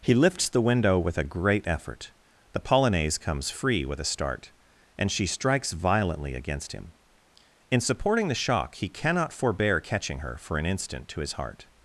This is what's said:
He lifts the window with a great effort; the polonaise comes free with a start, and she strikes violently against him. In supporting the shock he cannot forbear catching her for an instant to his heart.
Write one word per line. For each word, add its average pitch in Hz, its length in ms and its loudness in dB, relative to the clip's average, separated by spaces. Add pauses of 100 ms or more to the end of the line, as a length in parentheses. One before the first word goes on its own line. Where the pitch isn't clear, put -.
He - 140 4
lifts 170 340 4
the 123 120 4
window 110 360 4
with 85 200 0
a 85 60 0
great 92 440 0
effort; - 460 -6 (400)
the - 80 -2
polonaise 98 580 2
comes 71 320 -4
free 110 340 -2
with 69 160 -6
a 71 40 -6
start, - 480 -6 (460)
and 98 120 0
she - 160 -2
strikes 131 460 -2
violently 82 640 0
against 71 360 -6
him. 50 200 -14 (760)
In 127 100 4
supporting 202 480 0
the 135 60 0
shock 98 420 -2
he 101 120 -4
cannot 165 460 -2
forbear 107 460 2
catching 85 400 -4
her 67 180 -8
for - 220 -4
an 76 80 0
instant - 420 -4
to - 120 -8
his 71 140 -4
heart. 60 320 -10 (180)